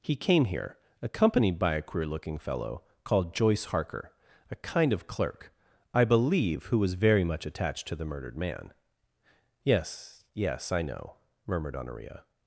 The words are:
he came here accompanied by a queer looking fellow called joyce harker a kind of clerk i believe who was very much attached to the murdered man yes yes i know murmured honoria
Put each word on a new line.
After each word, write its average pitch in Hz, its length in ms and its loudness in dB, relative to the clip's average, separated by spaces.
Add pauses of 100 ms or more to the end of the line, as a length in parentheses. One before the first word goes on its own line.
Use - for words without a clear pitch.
he 151 140 -2
came 165 300 4
here 76 320 -6 (240)
accompanied 110 580 4
by 85 160 2
a 78 60 0
queer 80 240 -4
looking 78 320 -6
fellow 60 460 -6 (200)
called 92 320 2
joyce 110 300 2
harker - 480 -6 (380)
a - 60 -8
kind 156 360 0
of 90 140 -4
clerk - 460 -6 (400)
i 120 120 6
believe 117 600 2
who 117 140 2
was 95 160 2
very 104 280 6
much 82 220 -2
attached 78 420 -6
to - 80 -6
the 78 100 -8
murdered 67 320 -8
man 64 360 -6 (920)
yes - 720 -2
yes 85 380 -4
i 87 100 2
know 64 360 -8 (280)
murmured 76 320 -4
honoria 58 480 -10 (220)